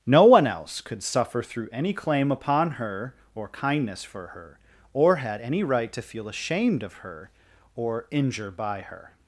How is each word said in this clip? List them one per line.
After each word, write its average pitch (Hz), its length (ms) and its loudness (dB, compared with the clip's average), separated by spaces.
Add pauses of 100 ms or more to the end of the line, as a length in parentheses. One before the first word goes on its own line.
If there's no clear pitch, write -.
No 147 180 8
one 214 240 10
else 82 340 -6
could 101 220 -10
suffer 120 400 -2
through 113 280 -10
any 165 220 -4
claim 143 380 0
upon 147 400 0
her, 113 420 -8 (220)
or 107 140 -10
kindness 139 540 -4
for 90 240 -14
her, 82 320 -18 (340)
or 165 240 6
had 110 240 -6
any 139 240 -4
right 123 300 0
to 123 80 -8
feel 107 280 -12
ashamed 175 540 -2
of 98 120 -10
her 90 340 -16 (460)
or 117 360 -4
injure 127 400 -2
by 101 300 -6
her. - 300 -18 (160)